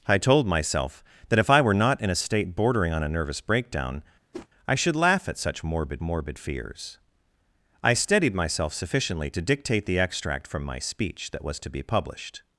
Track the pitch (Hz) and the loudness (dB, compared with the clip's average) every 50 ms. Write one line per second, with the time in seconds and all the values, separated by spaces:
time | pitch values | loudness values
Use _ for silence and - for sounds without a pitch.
0 | _ - 101 98 - 127 135 151 127 98 85 80 76 - - 76 65 69 - - | _ 2 2 4 6 6 6 6 6 4 2 2 0 0 -2 -2 -2 -2 -6 -14
1 | - _ - - - - 117 110 110 - 139 147 139 110 98 101 110 127 - - | -20 _ -20 -20 -2 4 4 4 6 8 6 6 8 6 4 4 4 4 2 0
2 | 113 98 87 - - - 110 107 98 92 87 - 107 123 127 110 87 82 82 80 | 0 0 0 -2 -2 0 0 -2 -2 -2 -2 0 0 2 2 2 0 0 0 0
3 | 76 76 80 82 78 71 71 - _ - 107 123 120 _ - 73 65 64 65 73 | -2 -2 -2 -2 -2 -4 -6 -8 _ -2 -2 -2 -2 _ -6 -4 -4 -4 -6 -8
4 | - _ _ _ _ _ - - - _ _ _ _ - 131 - - 175 151 156 | -12 _ _ _ _ _ -16 -16 -16 _ _ _ _ -2 -2 0 0 0 0 2
5 | 170 180 190 185 - - - - - 76 71 - - 80 82 82 78 67 71 - | 2 2 2 2 -2 -6 -8 -4 -4 -4 -4 -4 -6 -4 -2 -2 -2 -4 -4 -6
6 | 82 82 85 82 71 73 71 - - - 69 64 55 50 - - - - - _ | -4 -2 -2 -2 -4 -6 -10 -8 -8 -8 -6 -6 -8 -10 -12 -14 -14 -16 -16 _
7 | _ _ _ _ _ _ _ _ _ _ _ _ _ _ _ _ - 117 120 - | _ _ _ _ _ _ _ _ _ _ _ _ _ _ _ _ 2 2 2 2
8 | - - 202 214 175 123 95 92 85 80 - - 82 78 - - 92 - - 139 | 2 2 2 4 4 2 2 0 0 0 0 -2 -2 -2 -2 -6 -6 -2 -2 -2
9 | - - 92 80 76 71 - 87 82 95 143 143 - - 117 104 101 - 92 90 | -2 -2 -4 -4 -4 -4 -4 -4 0 0 0 0 0 0 0 0 0 0 2 2
10 | 92 90 - - - 82 71 65 - - - 78 71 69 64 64 - - - - | 2 0 -2 -6 -4 -4 -4 -6 -6 -8 -8 -6 -6 -6 -8 -6 -8 -10 -4 -4
11 | - 85 - - - - - - - 73 73 - - - - 69 65 - 113 101 | -6 -6 -4 -10 -10 -10 -10 -6 -6 -6 -6 -6 -10 -8 -8 -8 -6 0 -2 -2
12 | 82 - - - - - - - _ _ _ | -2 -2 -12 -14 -16 -16 -16 -18 _ _ _